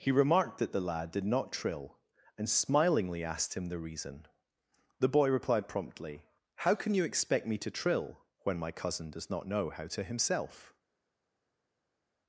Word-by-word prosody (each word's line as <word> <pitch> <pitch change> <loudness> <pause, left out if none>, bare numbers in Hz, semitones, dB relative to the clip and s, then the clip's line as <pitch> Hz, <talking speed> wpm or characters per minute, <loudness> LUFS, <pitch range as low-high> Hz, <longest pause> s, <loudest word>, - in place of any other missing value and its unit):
He 135 - +2
remarked 140 +7 +5
that 115 - -1
the 100 - 0
lad 80 -2 -4
did 100 +1 -2
not 105 - 0
trill, - - -5 0.4
and 105 +1 -4
smilingly 135 - +4
asked 80 -1 -1
him 90 -1 -5
the 90 0 -5
reason. 80 -2 -9 0.7
The 130 - +4
boy 140 +1 +5
replied 130 -3 +2
promptly: 75 -2 -8 0.3
'How - - +4
can 210 0 -1
you 185 - +4
expect 165 - +1
me 110 -1 -2
to - - -4
trill - - -1 0.3
when 95 -3 0
my 80 -1 -4
cousin 85 -2 -5
does - - -9
not - - -4
know 100 +1 -1
how 80 - -10
to 95 +5 -4
himself? 120 +2 -1
100 Hz, 165 wpm, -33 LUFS, 80-130 Hz, 0.7 s, remarked